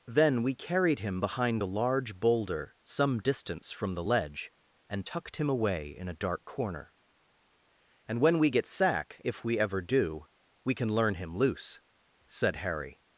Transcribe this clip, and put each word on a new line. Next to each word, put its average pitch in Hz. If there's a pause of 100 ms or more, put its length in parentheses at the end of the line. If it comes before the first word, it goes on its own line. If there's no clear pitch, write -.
Then 131
we 127
carried 175
him 98
behind 113
a 101
large 113
boulder 92
some 139
distance -
from 95
the 85
ledge 87 (380)
and 98
tucked -
him 151
away 98
in 92
a 87
dark 90
corner. 92 (1120)
"And 117
when 160
we 151
get 120
sack 139
if -
we 113
ever 98
do 85 (360)
we 131
can 113
learn 107
him 85
loose," 117 (460)
said -
Harry. 76 (140)